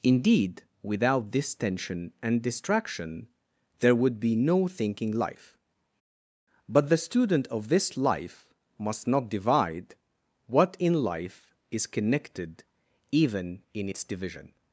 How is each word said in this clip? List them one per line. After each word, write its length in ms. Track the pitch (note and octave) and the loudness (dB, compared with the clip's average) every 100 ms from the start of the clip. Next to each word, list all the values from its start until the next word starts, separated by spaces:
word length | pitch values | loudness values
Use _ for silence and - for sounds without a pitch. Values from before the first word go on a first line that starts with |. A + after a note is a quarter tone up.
Indeed, 600 | B2+ B2+ D#3 A3 F#2+ - _ _ | 4 4 6 4 2 -4 _ _
without 500 | G#2 G#2 A#2+ C3+ G#2 | -6 0 2 0 0
this 220 | B2+ - | -4 -4
tension 580 | - G#2+ F#2 - F2 E2+ _ | -4 -4 -4 -6 -8 -8 _
and 200 | A2+ A#2 | -2 0
distraction, 840 | A#2 - - G#3+ G#3+ - E2 D#2+ A2+ _ _ _ _ _ | -2 -6 -2 -2 -2 -10 -10 -10 -14 _ _ _ _ _
there 160 | A#2+ | 4
would 240 | A#2+ C3 A2 | 4 2 0
be 160 | A#2 | 0
no 320 | A2 C#3 F#3 F#3 | 2 2 2 0
thinking 440 | - G#2+ G#2 A2 | -2 -4 -2 -4
life. 460 | A2 G2+ - - _ _ _ _ _ _ _ _ _ _ _ - | -2 -4 -6 -20 _ _ _ _ _ _ _ _ _ _ _ 2
But 220 | A#2+ C#3+ | 2 4
the 80 | D#3+ | 0
student 500 | - B3 A#3+ D#3+ B2+ | 2 0 2 0 -2
of 200 | A2+ G#2+ | -6 0
this 300 | F3+ - - | 0 0 -2
life 500 | C3+ D#2+ - - _ _ _ - | 0 0 -4 -16 _ _ _ -8
must 280 | G#2+ G#2+ - | -6 -4 0
not 220 | C3+ A2+ | 0 0
divide 680 | G#2 G#2 C#3+ F2+ E2 - - _ _ _ _ - | -2 2 2 2 -4 -12 -20 _ _ _ _ 0
what 280 | B2+ F#3 - | 2 2 2
in 140 | F3 | 0
life 600 | E3+ A2 E2+ F2+ - _ _ _ | 2 0 -4 -8 -12 _ _ _
is 180 | A2 - | -8 -4
connected 760 | - G#2 C#3+ - - E2+ E2 _ _ _ _ _ | -2 0 0 -2 -10 -10 -12 _ _ _ _ _
even 500 | D3 D3 G2+ F2+ F2+ _ | 2 2 0 -6 -10 _
in 160 | G#2+ G2 | -8 -6
its 180 | F#2+ | -8
division. 480 | - F#2+ F#2 - - _ _ | -8 -6 -6 -8 -20 _ _